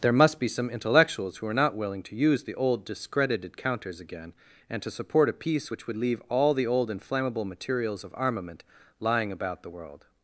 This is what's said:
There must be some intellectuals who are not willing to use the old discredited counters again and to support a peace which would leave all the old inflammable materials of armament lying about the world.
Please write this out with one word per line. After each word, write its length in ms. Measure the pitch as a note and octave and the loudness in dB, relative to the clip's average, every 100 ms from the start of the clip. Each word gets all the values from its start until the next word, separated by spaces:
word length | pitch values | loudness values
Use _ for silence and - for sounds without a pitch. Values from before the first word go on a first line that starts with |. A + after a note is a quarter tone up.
There 100 | B2 | 6
must 280 | B2 D#3 - | 8 6 6
be 80 | A#2+ | -4
some 240 | - A#2+ | -2 -6
intellectuals 680 | A2 A2 C#3 D#3+ - F#2+ - | -4 4 6 6 0 -6 -6
who 100 | A2 | -4
are 60 | |
not 220 | A#2 D3 | 0 0
willing 260 | G#2 G#2 G2 | 0 -6 -6
to 120 | F2+ | -8
use 280 | G#2+ D3+ C3 | 0 2 2
the 120 | - | -2
old 300 | G2+ C3 A#2 | -2 0 0
discredited 680 | F#2+ G#2 - C#3+ C3+ A2 F2+ | -4 -10 -4 0 0 0 -4
counters 440 | - C3 A#2+ G2 E2+ | -6 -4 -4 -6 -10
again 340 | E2+ E2+ D#2+ - - - _ | -12 -12 -12 -16 -20 -20 _
and 140 | A2+ | -8
to 80 | A2 | -6
support 400 | - - D#3+ C3+ | -8 0 4 4
a 40 | |
peace 420 | - E3 D3+ - | 2 -2 -2 -4
which 160 | A2+ - | -8 -6
would 100 | A2 | -2
leave 240 | B2 A2+ - | 0 -2 -2
all 240 | B2 D3 | 2 4
the 140 | C3+ A#2 | 2 2
old 240 | B2+ A2+ | 0 0
inflammable 540 | G2 - C3+ C3 A2+ | -4 -4 -2 -2 -2
materials 580 | G2+ F2+ - B2+ A2 G2+ | -6 -6 -4 -2 -2 -4
of 100 | F#2+ | -10
armament 480 | - C3 A2+ F2 E2 - - - _ | -2 -2 -2 -6 -12 -18 -20 -20 _
lying 320 | A2+ A#2 G#2+ | 0 2 0
about 320 | F#2 F#2+ F2 | -2 -4 -4
the 80 | F2+ | -10
world. 380 | E2+ D#2+ C#2+ _ _ | -12 -12 -14 _ _